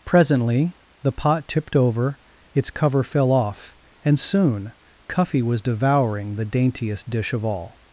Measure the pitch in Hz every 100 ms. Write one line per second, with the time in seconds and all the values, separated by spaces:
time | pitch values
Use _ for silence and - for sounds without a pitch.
0 | - 175 160 135 117 120 170 - _ _
1 | 135 - 151 160 - 156 - 147 123 113
2 | 131 139 _ _ _ 139 - - 151 135
3 | 127 147 131 131 104 - - - _ _
4 | 147 143 - 196 175 104 104 - _ _
5 | - - 180 139 117 120 - 110 135 143
6 | 120 104 101 104 107 123 127 123 113 104
7 | - 117 104 117 110 95 87 - _